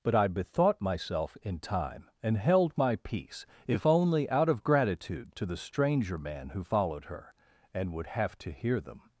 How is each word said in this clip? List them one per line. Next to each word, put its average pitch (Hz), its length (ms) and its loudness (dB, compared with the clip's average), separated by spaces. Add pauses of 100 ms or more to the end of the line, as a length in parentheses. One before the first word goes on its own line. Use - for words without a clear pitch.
But 117 120 2
I 104 120 6
bethought 98 540 2
myself 92 600 -2
in 92 160 -4
time, 78 500 -4 (140)
and 110 140 2
held 170 400 2
my 131 180 2
peace, - 500 -10 (220)
if - 180 0
only 160 440 4
out 156 200 2
of 123 140 0
gratitude 113 720 0
to - 100 -4
the 87 120 -4
stranger 139 600 0
man 73 320 -8
who 90 140 -6
followed 85 420 0
her, - 280 -12 (400)
and 92 200 -4
would 82 140 -6
have - 320 -4
to 92 120 -10
hear 113 280 -2
them. - 300 -14 (100)